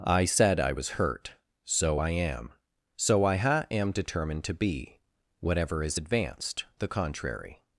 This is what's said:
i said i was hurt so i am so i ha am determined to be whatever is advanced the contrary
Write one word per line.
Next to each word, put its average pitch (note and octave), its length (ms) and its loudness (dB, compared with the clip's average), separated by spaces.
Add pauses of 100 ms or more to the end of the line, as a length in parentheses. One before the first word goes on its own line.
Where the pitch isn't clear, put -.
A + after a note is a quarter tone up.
i F#2 220 4
said F#2+ 340 4
i C#2 140 0
was C2+ 180 -6
hurt - 420 -2 (320)
so D#2 360 0
i D#2+ 120 0
am D2 420 -2 (440)
so G2+ 280 4
i F#2+ 120 4
ha C#3 340 0
am G2+ 220 0
determined D#2 540 -4
to F#2 80 -4
be E2 460 -2 (400)
whatever E2+ 440 0
is D#2 160 -2
advanced - 680 -4 (140)
the G2+ 80 -4
contrary D2 760 -4 (180)